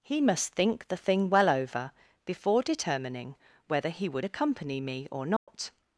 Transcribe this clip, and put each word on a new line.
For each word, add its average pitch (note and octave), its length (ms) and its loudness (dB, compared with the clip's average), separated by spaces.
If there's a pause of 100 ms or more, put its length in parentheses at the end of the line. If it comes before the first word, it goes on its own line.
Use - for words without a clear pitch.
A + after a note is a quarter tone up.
He D4 160 -2
must A#3 360 2
think G#3 320 0
the F3+ 100 -4
thing F#3+ 320 2
well G3 180 6
over C3 440 0 (340)
before G#3 380 0
determining C3 720 -4 (320)
whether D3+ 220 0
he F3+ 200 -4
would F3 160 -2
accompany F#3+ 560 -2
me C3+ 320 -8
or C3+ 160 -6
not. - 440 -4 (260)